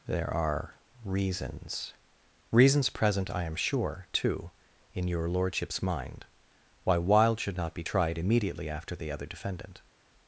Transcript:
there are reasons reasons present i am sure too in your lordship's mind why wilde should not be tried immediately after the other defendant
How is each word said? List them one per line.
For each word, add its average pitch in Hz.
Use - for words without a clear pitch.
there 85
are 78
reasons 95
reasons 135
present 98
i 90
am 80
sure 90
too 87
in 90
your 85
lordship's 92
mind 78
why 90
wilde 107
should 92
not 85
be 80
tried 82
immediately 90
after 78
the 80
other 76
defendant 90